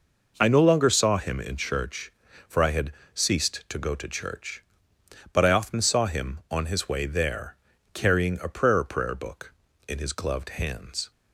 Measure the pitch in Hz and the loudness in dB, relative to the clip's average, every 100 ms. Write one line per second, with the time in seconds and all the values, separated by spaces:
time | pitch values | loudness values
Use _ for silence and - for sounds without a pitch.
0 | _ _ _ _ 110 135 165 165 135 - | _ _ _ _ 6 8 8 6 4 4
1 | 107 101 - 65 57 69 - 67 62 - | 2 2 -2 -6 -6 -8 -4 -4 -4 -10
2 | - _ _ - _ - 80 78 71 - | -16 _ _ -20 _ 2 2 2 -4 -10
3 | - - - 90 - - _ 71 73 71 | -16 -4 0 0 -2 -6 _ -8 -6 -6
4 | - - - - - - _ _ _ _ | -8 -8 -10 -12 -14 -16 _ _ _ _
5 | _ - - - 90 95 107 117 - 120 | _ -20 -2 4 6 4 0 -2 0 2
6 | 110 78 65 67 _ 80 80 92 - 71 | 0 -2 -6 -10 _ -4 -2 -4 -4 -4
7 | 71 82 78 57 - _ _ _ _ - | -2 -2 -2 -4 -12 _ _ _ _ -2
8 | 101 90 90 87 82 - 131 101 - 69 | 2 4 2 -2 -8 0 2 2 0 -4
9 | 62 62 60 - - _ _ _ - 67 | -4 -6 -10 -12 -20 _ _ _ -10 -8
10 | 71 - 76 67 - - 82 60 62 - | -6 -6 -4 -4 -8 -8 -6 -8 -10 -10
11 | - _ _ | -12 _ _